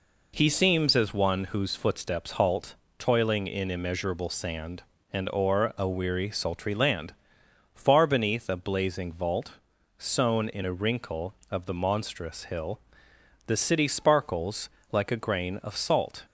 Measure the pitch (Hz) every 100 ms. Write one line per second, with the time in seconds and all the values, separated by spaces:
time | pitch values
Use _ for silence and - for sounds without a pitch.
0 | _ _ _ - 151 - 185 165 151 127
1 | 107 101 95 95 95 104 98 - 110 -
2 | - 85 - - 98 90 - - _ _
3 | - 117 113 107 98 101 95 90 90 87
4 | 98 85 87 - 90 80 80 90 - _
5 | _ 101 95 98 95 98 110 - 95 92
6 | 92 90 101 - 85 85 107 104 143 90
7 | 76 - _ _ _ _ _ - - 143
8 | 160 135 107 113 - 92 101 95 95 92
9 | 90 85 87 90 - - _ _ _ _
10 | - - 123 113 110 104 92 90 107 120
11 | - 80 87 - - 95 90 90 92 104
12 | 107 - 82 - - 85 80 107 _ -
13 | - _ _ _ - 113 - 165 147 -
14 | 156 151 - 87 87 - - _ _ 107
15 | 101 117 - 95 90 101 - - - 151
16 | 82 - -